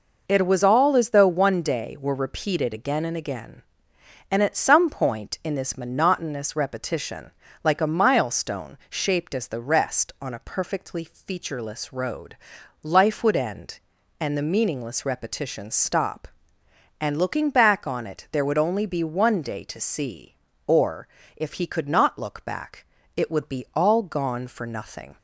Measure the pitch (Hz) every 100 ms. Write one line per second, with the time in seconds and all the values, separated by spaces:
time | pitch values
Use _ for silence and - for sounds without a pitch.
0 | _ _ - 196 180 190 190 233 285 269
1 | 226 208 190 170 196 185 151 123 110 131
2 | 139 135 131 - 208 170 123 110 139 147
3 | 165 165 147 123 117 123 _ _ _ _
4 | - - _ 196 208 - - 302 349 -
5 | 147 110 104 - 160 147 127 - 123 127
6 | 165 - 165 143 147 151 139 110 - 156
7 | - 82 58 _ - - 160 147 151 165
8 | 214 254 123 - - 98 73 - _ -
9 | - 180 - 131 - 117 123 156 95 -
10 | - - 135 117 - - 180 190 - 170
11 | 165 - - 180 - 127 110 107 - 131
12 | 127 76 85 - - - - _ 151 175
13 | 208 - 226 170 117 90 85 - _ _
14 | _ _ 151 147 147 196 220 135 117 -
15 | 139 123 113 - 143 - 104 - - 165
16 | 123 - - _ _ _ _ _ _ _
17 | 151 147 185 311 302 254 220 202 - 123
18 | 110 - - 151 139 151 160 196 208 175
19 | 165 165 226 202 120 98 - 110 - -
20 | 139 82 - _ _ _ - 160 107 80
21 | 120 _ - _ 151 - 175 - 143 165
22 | 277 - 110 - - 98 - - _ _
23 | _ - - 156 - 131 - 151 190 226
24 | 185 147 135 123 123 - 117 113 107 -
25 | 71 -